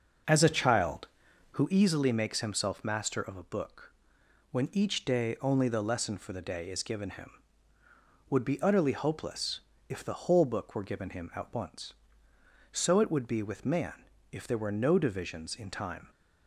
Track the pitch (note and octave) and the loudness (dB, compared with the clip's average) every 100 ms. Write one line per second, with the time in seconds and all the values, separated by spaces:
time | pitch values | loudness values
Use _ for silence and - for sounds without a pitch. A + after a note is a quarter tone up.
0 | _ _ - D#3 D#3+ - C#3 A2 E2+ C#2+ | _ _ 2 6 6 6 4 6 4 -4
1 | - _ _ _ _ - D3 F#3+ G3+ D#3 | -14 _ _ _ _ -2 2 6 6 4
2 | C3+ A2+ A2 - A2 G2 G2+ G2 A2 G#2+ | 2 2 0 -2 -4 -2 -2 -4 -4 -4
3 | - - G#2 F#2+ E2+ G#2 E2+ - - _ | -4 -6 -6 -10 -6 -6 -6 -12 -20 _
4 | _ _ _ _ _ B2+ C#3+ G3+ G3+ - | _ _ _ _ _ -2 0 0 0 0
5 | - B2 A2+ A#2 C3+ C3+ B2+ A2 G#2+ A#2+ | 0 0 0 -2 2 2 2 2 0 -2
6 | - G2 - F#2 E2+ F2+ F2 F#2 - A2 | -2 -6 -8 -8 -6 -6 -6 -8 -6 -6
7 | G2 F#2 F2+ - _ _ _ _ _ - | -6 -10 -16 -20 _ _ _ _ _ -20
8 | _ _ _ C3+ A#2+ C#3+ F#3+ G#3 C#3+ G#2+ | _ _ _ 0 0 0 2 4 4 0
9 | D3 D#3+ - - - - _ _ _ - | -2 -2 -8 -6 -6 -8 _ _ _ -8
10 | - G2 - F3 C#3 A2+ - A2 F#2+ G2 | -6 -8 4 4 6 0 -4 -8 -6 -6
11 | F#2 F2+ E2+ F#2+ - B2 F#2+ - - - | -6 -8 -8 -10 -6 -6 -8 -12 -16 -18
12 | _ _ _ _ _ _ _ - - F#3 | _ _ _ _ _ _ _ -4 2 4
13 | A3 D3+ A#2 A2+ G#2 G2 B2 E3 F#2+ - | 4 0 0 -2 -2 -4 -2 -2 -2 -10
14 | - _ _ G2 - A#2 G#2+ G#2 B2+ F3+ | -20 _ _ -14 -4 -2 -2 0 4 4
15 | D3 F#2+ F2 E2 D#2+ - G2 - F#2+ E2 | 2 -2 -8 -10 -10 -10 -10 -8 -8 -8
16 | - _ _ _ | -14 _ _ _